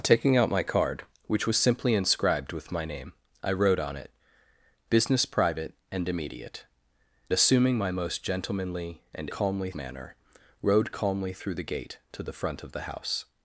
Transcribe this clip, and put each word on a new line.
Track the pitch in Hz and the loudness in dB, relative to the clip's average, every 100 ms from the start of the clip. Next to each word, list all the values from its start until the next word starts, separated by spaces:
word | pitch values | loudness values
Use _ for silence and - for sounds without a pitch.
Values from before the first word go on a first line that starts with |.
Taking | - 123 139 | 6 6 6
out | 127 107 | 4 4
my | 95 | 2
card, | - 98 73 71 - _ - | 2 0 0 -4 -12 _ -4
which | 107 | -2
was | - 107 | 0 2
simply | 127 120 127 | 2 2 0
inscribed | 107 92 - 95 76 69 | 0 0 2 2 0 -4
with | 80 - | -10 -6
my | 85 | -6
name, | 80 71 80 _ _ _ | -6 -8 -12 _ _ _
I | 98 | -4
wrote | 95 98 87 | 2 2 2
on | 73 | -2
it, | 71 - _ _ _ _ _ _ _ _ | -6 -12 _ _ _ _ _ _ _ _
"Business | 113 - 131 | 2 4 0
private | - - 87 78 80 _ _ | 2 0 0 0 -8 _ _
and | 95 87 | -4 -2
immediate," | 87 76 62 - - - _ _ _ _ _ _ | -4 -6 -10 -12 -16 -20 _ _ _ _ _ _
assuming | 92 - 127 127 123 | 2 6 6 6 4
my | 95 | 0
most | 90 90 - | 0 -2 -4
gentlemanly | - 92 - 98 92 87 85 78 _ | -2 -2 -2 -4 -2 -4 -6 -10 _
and | - 78 | -10 -8
calmly | - 101 98 92 | -2 -2 0 -4
manner, | 87 65 65 67 - _ - _ _ | -6 -8 -10 -14 -16 _ -20 _ _
rode | 98 107 - | 4 4 4
calmly | - 101 98 95 | -2 -2 0 -4
through | 92 - | -4 -6
the | 87 | -4
gate | 85 71 - - _ | -4 -6 -6 -16 _
to | - | -10
the | - | -8
front | - 82 71 | -4 -4 -4
of | 73 | -8
the | - | -10
house. | 73 - - - - _ | -8 -8 -6 -8 -8 _